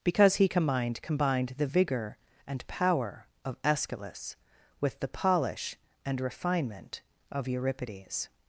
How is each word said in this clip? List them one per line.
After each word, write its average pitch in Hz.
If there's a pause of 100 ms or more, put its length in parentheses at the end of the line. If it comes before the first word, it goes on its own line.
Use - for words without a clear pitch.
"Because 196
he 196
combined 131
combined 131
the 147
vigor 135 (280)
and 135
power 156 (180)
of 131
Aeschylus - (440)
with 143
the 135
polish 165 (280)
and 135
refinement 131 (300)
of 139
Euripides." 123 (200)